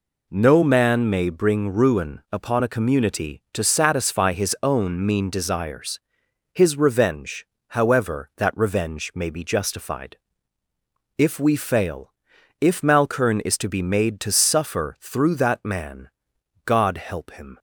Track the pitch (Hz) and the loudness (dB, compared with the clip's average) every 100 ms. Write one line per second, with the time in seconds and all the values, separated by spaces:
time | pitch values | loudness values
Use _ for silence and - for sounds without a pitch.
0 | _ _ _ 92 123 160 156 127 120 120 | _ _ _ 2 6 6 6 4 4 2
1 | 117 95 87 82 107 107 101 95 131 107 | 2 0 0 0 0 2 -2 2 2 2
2 | 76 69 _ 104 - 120 123 117 113 135 | -2 -10 _ -10 -2 -2 -2 -2 0 2
3 | 107 - 78 69 _ - 107 - 156 143 | 0 -2 -10 -10 _ -4 -2 2 2 2
4 | - - 95 90 98 - 135 135 95 87 | -2 0 0 0 -4 -2 0 0 0 -2
5 | 101 104 98 92 87 87 80 67 - - | 0 0 -2 -4 -4 -4 -4 -8 -12 -12
6 | _ _ _ _ _ - 175 143 147 117 | _ _ _ _ _ 4 4 4 2 4
7 | 104 76 67 - - _ _ 117 113 127 | 0 -2 -12 -14 -16 _ _ 0 4 2
8 | 92 73 - _ 98 - 107 95 82 78 | 2 -8 -10 _ -2 0 -2 0 -4 -8
9 | - 90 85 80 82 110 98 - - 69 | -10 -6 -6 -6 -4 -4 -4 -8 -10 -10
10 | 65 - _ _ _ _ _ _ _ _ | -10 -20 _ _ _ _ _ _ _ _
11 | _ - 147 - 147 147 - 120 90 69 | _ 0 0 2 0 0 0 0 0 -6
12 | - _ _ _ _ _ 170 180 147 147 | -16 _ _ _ _ _ 0 2 4 4
13 | 143 - 120 107 - - 104 95 90 104 | 2 0 0 0 -2 -4 -4 -2 0 0
14 | 113 104 107 - - 156 151 92 76 - | 0 -2 -2 0 2 2 0 -4 -6 -10
15 | - 120 151 156 123 120 107 92 76 67 | -8 0 0 2 0 0 -4 -6 -8 -14
16 | 67 _ _ _ _ _ - 117 101 87 | -20 _ _ _ _ _ 0 2 2 -2
17 | - 87 - - 69 64 | -10 -10 -12 -20 -18 -18